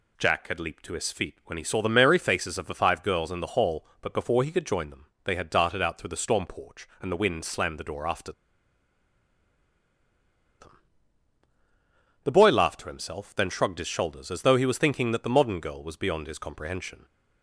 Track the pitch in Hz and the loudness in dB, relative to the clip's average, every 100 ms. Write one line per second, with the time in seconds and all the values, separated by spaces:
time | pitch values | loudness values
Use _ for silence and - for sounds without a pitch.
0 | _ _ 85 78 - 90 82 - - 82 | _ _ 0 0 -4 -8 -8 -10 -10 -6
1 | - - 82 _ - 82 - 113 110 113 | -6 -6 -8 _ -12 -8 -2 0 4 6
2 | 131 175 - 92 95 87 87 98 95 90 | 6 6 2 0 -2 -8 -10 2 2 2
3 | 104 90 80 87 82 - 98 78 _ _ | 0 0 -2 -6 -2 0 0 -2 _ _
4 | - - - 123 143 180 160 95 76 69 | -6 -6 0 0 2 -2 -2 -4 -4 -12
5 | - _ - 90 85 92 85 98 85 - | -20 _ -6 -4 0 2 2 2 -2 -2
6 | 87 113 - 110 87 - 65 - - _ | -10 -8 0 0 0 -12 -16 -20 -20 _
7 | 95 85 101 82 - - 87 78 82 73 | -6 0 0 -2 -8 -2 -2 -4 -10 -6
8 | 78 85 - - _ _ _ _ _ _ | -4 -4 -8 -16 _ _ _ _ _ _
9 | _ _ _ _ _ _ _ _ _ _ | _ _ _ _ _ _ _ _ _ _
10 | _ _ _ _ _ _ - _ _ _ | _ _ _ _ _ _ -20 _ _ _
11 | _ _ _ _ _ _ _ _ _ _ | _ _ _ _ _ _ _ _ _ _
12 | _ _ 135 151 214 117 82 - - 69 | _ _ 4 8 8 8 4 2 -14 -12
13 | - 87 - - 95 - 120 85 80 - | -10 -10 -8 -2 -2 0 -2 -2 -6 -2
14 | 87 71 69 90 135 131 131 120 156 131 | -4 -4 -10 0 4 4 2 2 0 2
15 | 120 113 120 127 127 90 78 71 76 82 | -2 -2 2 4 4 0 -6 -8 -10 -4
16 | 95 80 76 78 - 73 78 92 - - | -2 -2 -6 -10 -10 -10 -6 -6 -8 -14
17 | _ _ _ _ | _ _ _ _